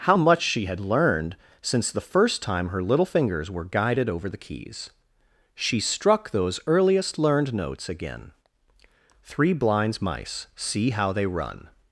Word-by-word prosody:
How 185 +2 +7
much 170 0 +6
she 115 -10 +1
had 95 0 -6
learned 85 -4 +1 0.2
since - - 0
the - - -3
first - - +2
time 90 0 -3
her 95 0 -4
little 95 - +3
fingers 120 - 0
were 85 -3 -7
guided 115 +7 0
over 85 -3 -4
the - - -11
keys. - - -12 0.6
She 115 - 0
struck 215 - +2
those 90 0 -1
earliest 190 +2 +3
learned 145 -3 +2
notes 80 -11 -6
again: - - -10 0.9
"Three 165 +6 +1
blinds 110 -5 +1
mice! 85 -9 -6
See 120 +6 -1
how 100 -4 0
they 100 +1 -1
run!" 85 -6 -6
105 Hz, 155 wpm, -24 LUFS, -, 0.9 s, How